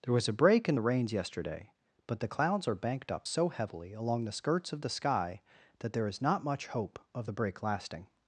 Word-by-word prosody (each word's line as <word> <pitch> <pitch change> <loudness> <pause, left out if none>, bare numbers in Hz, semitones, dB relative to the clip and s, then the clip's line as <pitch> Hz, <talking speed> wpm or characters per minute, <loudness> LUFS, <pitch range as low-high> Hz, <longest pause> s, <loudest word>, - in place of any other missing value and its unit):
There 120 - +1
was 120 -3 +5
a 110 - +1
break 215 - +7
in 160 - +5
the 140 - +3
rains 120 0 +2
yesterday, 100 -5 -4 0.3
but 120 -1 -4
the 115 - -2
clouds 200 - +2
are - - +2
banked 130 +3 -4
up - - -4
so 165 +2 +3
heavily 100 - -7
along 115 +1 -1
the 105 - -5
skirts 165 +7 0
of 150 - -7
the 130 - -3
sky - - 0 0.4
that 115 -2 -6
there 115 -2 +1
is 100 -1 -5
not 145 +1 +2
much 140 -2 -2
hope 110 -5 -4
of 120 -2 -6
the 115 - -4
break 100 -3 -3
lasting. 105 -2 -4
120 Hz, 230 wpm, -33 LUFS, 110-140 Hz, 0.4 s, break